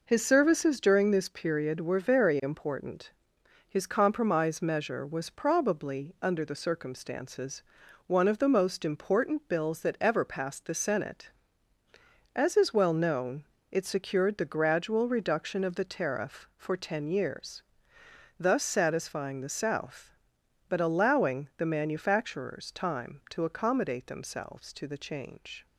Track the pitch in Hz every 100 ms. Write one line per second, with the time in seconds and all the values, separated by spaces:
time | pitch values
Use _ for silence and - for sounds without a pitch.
0 | _ 233 - 269 294 320 330 262 202 196
1 | 202 196 185 - 165 151 151 160 165 190
2 | 180 262 196 147 135 156 151 139 127 -
3 | - _ _ _ _ _ _ 196 185 -
4 | 202 214 220 160 160 156 165 156 147 127
5 | 143 160 160 - 285 349 247 156 143 135
6 | 143 - 185 170 147 143 180 165 131 127
7 | - 123 123 - 131 - _ _ - -
8 | - 180 190 214 277 240 185 - 160 151
9 | - 196 262 302 _ 170 156 160 170 -
10 | 208 220 131 - 135 - - 165 - 208
11 | - - - _ _ _ _ _ _ -
12 | _ _ _ - 320 415 392 220 180 160
13 | 170 135 127 143 - _ _ 190 - 196
14 | - 190 190 208 160 156 156 160 190 220
15 | 240 247 180 156 - 196 180 180 185 -
16 | 160 120 107 - - _ - 185 - 156
17 | 147 196 165 - - - _ _ _ -
18 | - - - _ 175 262 - 220 165 165
19 | - 151 139 135 139 - 220 175 - -
20 | - _ _ _ _ _ _ 175 165 165
21 | 220 285 156 127 147 - 165 156 151 156
22 | - 208 - - 127 - - - 185 135
23 | 117 143 - - 165 - 226 262 190 123
24 | - 135 - - - - - - 143 143
25 | - 147 - - - - _